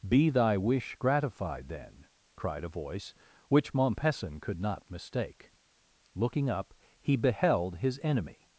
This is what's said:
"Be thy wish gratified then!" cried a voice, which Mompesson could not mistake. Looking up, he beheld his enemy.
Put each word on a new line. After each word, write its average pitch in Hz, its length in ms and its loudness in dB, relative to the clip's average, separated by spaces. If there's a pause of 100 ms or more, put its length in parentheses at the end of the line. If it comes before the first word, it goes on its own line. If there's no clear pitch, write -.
"Be 143 240 4
thy 113 260 4
wish 117 380 0
gratified 95 760 -2
then!" 65 360 -12 (300)
cried 78 300 -4
a 82 100 -10
voice, 82 380 -8 (340)
which 143 260 2
Mompesson 127 680 -2
could 90 180 -6
not 98 320 -4
mistake. - 600 -8 (640)
Looking 127 340 0
up, 98 240 -4 (280)
he 143 140 4
beheld 110 640 2
his 127 260 -2
enemy. 131 460 -2 (100)